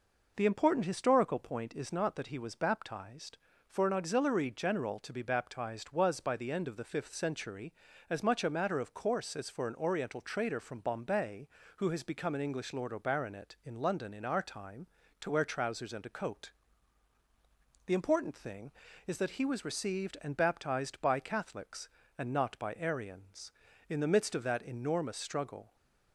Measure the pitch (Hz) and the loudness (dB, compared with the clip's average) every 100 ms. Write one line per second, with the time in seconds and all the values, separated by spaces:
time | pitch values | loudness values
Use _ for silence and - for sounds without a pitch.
0 | _ _ _ - 202 202 311 302 175 - | _ _ _ 2 2 6 6 6 0 2
1 | 247 262 214 127 - 120 113 - 131 175 | 6 6 6 0 -2 -4 -4 -6 -4 0
2 | 214 - 135 143 117 - 165 214 - 107 | 0 -2 -6 -6 -8 0 2 2 -2 -10
3 | 95 135 - - _ _ _ - 190 190 | -10 -14 -16 -18 _ _ _ 2 4 4
4 | 165 233 285 214 135 110 170 208 113 101 | 4 4 4 4 2 0 0 2 0 -2
5 | - 123 117 127 - - 113 110 - 151 | -6 -6 2 2 2 -6 -6 -6 -4 2
6 | 185 147 - 117 120 165 156 110 117 156 | 4 4 -2 -2 -2 -2 -2 -6 -4 -4
7 | - - 165 151 - 98 135 _ - - | -4 -2 -2 -2 -6 -8 -10 _ -20 -20
8 | - 113 208 240 165 156 196 156 120 - | -4 2 2 2 2 2 2 0 -2 -2
9 | 156 - - - - - 120 123 160 180 | 0 0 -2 -6 -6 -2 -4 0 0 0
10 | 123 127 - - 226 127 - 120 127 113 | -2 -6 -6 -2 0 -2 -6 -4 -2 -2
11 | 120 208 123 101 143 - - - 190 165 | 0 0 0 -6 -14 -20 -20 -2 0 0
12 | 135 151 175 143 143 131 - 135 123 110 | -4 -2 -2 0 0 -2 -4 -4 -4 -2
13 | 131 143 117 98 - - 139 117 156 185 | 0 0 0 -8 -14 -16 -12 -2 0 0
14 | 110 104 110 175 - 104 98 107 180 _ | -4 -6 -2 -2 -2 -10 -12 -12 -16 _
15 | _ _ - 151 151 - 120 113 117 110 | _ _ 0 2 2 2 0 0 -6 -6
16 | 113 - 196 - - _ _ _ _ _ | -8 -4 -4 -4 -14 _ _ _ _ _
17 | _ _ _ _ _ _ _ _ - 185 | _ _ _ _ _ _ _ _ 0 0
18 | 226 320 208 - 123 98 120 - - - | 4 2 2 -6 -10 -10 -12 -16 -20 -12
19 | - 165 185 - 269 247 151 - 202 185 | -8 -2 -2 0 0 0 -4 -4 -2 -2
20 | 190 - 151 147 165 - 151 131 135 - | -4 -6 -6 2 2 2 -2 -2 -2 0
21 | 147 131 - 220 - 107 - - - _ | 2 2 2 -4 -2 -10 -10 -12 -14 _
22 | _ - 123 143 123 - 107 - 165 143 | _ -6 0 2 0 0 -6 -2 -2 -2
23 | 101 92 98 - - _ - - _ 151 | -6 -12 -16 -16 -16 _ -20 -20 _ 0
24 | 147 208 - 160 123 120 127 120 131 170 | 6 4 4 -2 0 0 -2 -4 0 0
25 | 139 - - 147 139 101 107 _ _ _ | 0 -6 -4 -2 -4 -8 -14 _ _ _
26 | _ | _